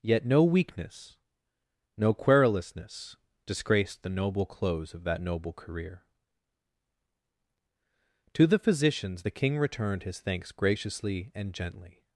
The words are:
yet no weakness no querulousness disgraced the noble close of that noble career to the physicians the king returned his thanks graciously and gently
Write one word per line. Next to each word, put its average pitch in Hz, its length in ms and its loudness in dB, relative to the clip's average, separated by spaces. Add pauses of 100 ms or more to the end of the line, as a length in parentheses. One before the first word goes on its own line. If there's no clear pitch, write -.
yet 113 240 2
no 139 180 6
weakness - 760 0 (760)
no 107 200 2
querulousness - 1000 2 (280)
disgraced 101 560 -2
the - 80 -8
noble 95 380 -2
close 82 480 -4
of 85 80 -16
that 85 180 -2
noble 87 320 -4
career 85 520 -12 (2250)
to 156 120 8
the 190 120 2
physicians 139 680 0
the 104 100 -4
king 139 260 -2
returned 107 460 -2
his - 180 -10
thanks 92 320 -6
graciously 101 840 -2
and 101 200 -8
gently 90 480 -12 (140)